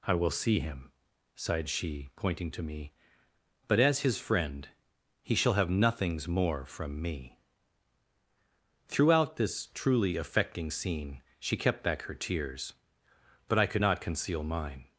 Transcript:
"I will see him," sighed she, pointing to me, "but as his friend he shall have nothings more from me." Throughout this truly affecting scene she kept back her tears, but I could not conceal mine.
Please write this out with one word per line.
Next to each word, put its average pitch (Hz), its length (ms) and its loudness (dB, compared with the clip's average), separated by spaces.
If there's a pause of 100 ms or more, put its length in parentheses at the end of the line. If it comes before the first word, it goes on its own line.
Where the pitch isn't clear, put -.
"I 101 100 2
will 85 180 2
see 107 280 0
him," 69 320 -6 (440)
sighed 80 340 -2
she, 73 460 -6
pointing 87 360 -2
to 85 120 -6
me, 76 300 -8 (720)
"but 107 120 4
as 139 200 4
his 127 180 0
friend 76 500 -2 (540)
he - 140 -2
shall 110 180 2
have 98 160 4
nothings 90 580 2
more 85 380 0
from 73 360 -8
me." 71 380 -6 (1500)
Throughout 160 500 4
this - 360 -2
truly 107 440 2
affecting 80 540 0
scene 76 520 -6 (160)
she - 180 -4
kept - 260 0
back 80 200 -2
her - 120 -10
tears, 71 600 -6 (760)
but 107 100 2
I 104 80 4
could 101 180 0
not 98 220 2
conceal 82 420 -4
mine. 76 420 -6 (140)